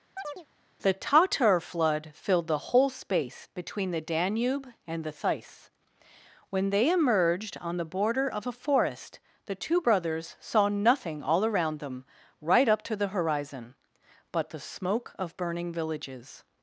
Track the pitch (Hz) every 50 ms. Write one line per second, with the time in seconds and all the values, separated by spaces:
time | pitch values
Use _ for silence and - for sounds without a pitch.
0 | _ _ _ 762 784 605 587 381 311 _ _ _ _ _ _ _ - 196 185 190
1 | - - 269 311 370 370 - - 269 214 190 170 - - - 170 160 160 151 156
2 | 156 156 - - - - 190 175 165 160 160 143 - - - 247 277 269 - -
3 | - _ 196 170 139 123 - - - _ _ 185 165 - - 214 190 185 175 160
4 | 160 170 165 160 175 196 214 226 240 247 269 285 269 254 - _ _ - 165 165
5 | 151 156 143 - - 196 165 117 - - - - - - _ _ _ _ _ _
6 | - - - - - - - - _ _ - 190 190 196 196 202 233 302 359 359
7 | 311 254 220 190 175 165 170 190 214 196 - - 170 170 175 175 170 160 185 190
8 | 202 220 233 262 269 277 - 208 202 254 233 - - - 285 247 190 147 123 -
9 | - - - - _ _ _ _ _ - 196 - - - 330 349 330 247 214 185
10 | 160 165 160 160 165 - - _ - - - 220 202 202 202 202 202 226 269 -
11 | - 170 156 151 - 131 160 185 208 226 214 185 165 156 156 147 151 139 127 127
12 | 131 _ - - - - _ _ 151 156 180 233 277 - 214 214 - - 226 196
13 | 202 190 185 202 165 160 151 147 147 139 - 127 117 120 127 _ _ _ _ _
14 | _ _ - _ _ _ - 170 156 - - 147 - - - - 185 180 208 247
15 | 240 - - - 190 165 _ - 180 170 170 170 175 175 165 170 160 160 160 151
16 | - 143 131 123 117 - - - _ _ _ _